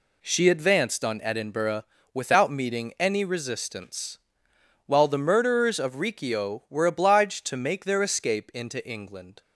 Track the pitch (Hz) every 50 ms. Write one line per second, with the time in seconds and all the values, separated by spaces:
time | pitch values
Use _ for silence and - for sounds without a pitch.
0 | _ _ _ _ _ - - - 175 180 175 156 151 185 202 175 135 113 - -
1 | - 113 110 107 - 110 110 113 110 107 98 113 110 107 107 107 - _ _ _
2 | _ _ _ 131 123 - - 185 208 131 143 135 131 120 117 117 117 117 - -
3 | 175 190 196 202 202 180 185 175 143 127 113 - - - - 98 92 - - -
4 | - - - _ _ _ _ _ _ _ _ _ _ _ _ _ _ - 139 143
5 | 151 147 143 139 143 160 190 226 240 247 247 240 240 233 214 - 139 131 127 135
6 | 180 233 - - 147 127 113 104 101 101 104 110 _ _ 139 147 165 175 170 -
7 | 185 196 202 208 208 196 - - _ - 143 127 123 139 185 196 - 190 196 196
8 | 202 196 - - - 127 110 107 - - - 123 117 113 - 131 - - 117 104
9 | 101 95 101 92 90 90 98 - _ _ _